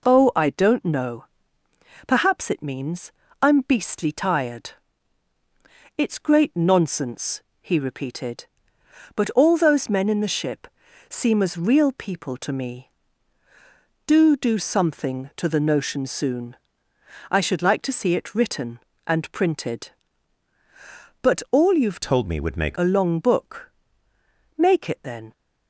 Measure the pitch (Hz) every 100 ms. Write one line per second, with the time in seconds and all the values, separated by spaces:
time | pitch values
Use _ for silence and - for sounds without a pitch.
0 | 247 262 269 165 151 - 196 247 175 147
1 | 127 117 - _ _ _ _ _ _ -
2 | - 240 370 370 - - 147 131 139 175
3 | - _ _ _ 285 294 - 240 - -
4 | 156 - 190 160 123 117 - - _ _
5 | _ _ _ _ _ _ _ _ _ -
6 | 302 - - 302 302 175 170 185 160 -
7 | 127 - - - _ _ - 165 131 -
8 | 131 - 127 120 - _ _ _ _ -
9 | - - 202 - 311 339 320 294 - 196
10 | 196 208 208 - 135 113 - _ _ _
11 | _ - 240 214 190 170 175 285 285 -
12 | - 175 - 127 - 135 127 123 - _
13 | _ _ _ _ _ _ _ _ _ _
14 | - 311 320 285 247 220 - 214 170 -
15 | 135 131 135 - 170 147 151 147 - 143
16 | 131 - 139 123 120 117 _ _ _ _
17 | _ - - 196 185 175 180 220 - -
18 | 185 170 - 208 226 - 120 120 _ _
19 | - 160 - - 180 151 - 117 - _
20 | _ _ _ _ _ _ _ - - -
21 | - _ 262 180 - 269 359 339 226 175
22 | - 127 101 80 78 82 76 113 180 196
23 | 180 165 247 208 _ - - _ _ _
24 | _ _ _ _ _ - 349 381 - -
25 | 135 117 110 _ _ _